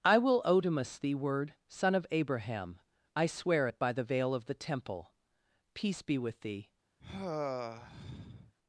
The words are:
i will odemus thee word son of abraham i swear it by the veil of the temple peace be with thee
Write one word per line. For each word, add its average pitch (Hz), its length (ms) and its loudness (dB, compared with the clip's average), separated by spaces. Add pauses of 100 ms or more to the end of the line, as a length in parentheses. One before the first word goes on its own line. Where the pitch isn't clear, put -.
i 196 140 8
will 247 280 6
odemus 170 520 4
thee 143 160 -2
word 139 400 -2 (140)
son - 260 0
of 180 160 0
abraham 117 720 -2 (360)
i 160 120 2
swear 156 400 2
it 117 120 -4
by 127 140 2
the 123 120 -2
veil 131 300 0
of 120 120 -4
the 139 80 -6
temple 113 580 -6 (600)
peace - 280 -4
be 143 160 -2
with 120 220 -4
thee 104 320 -8 (2000)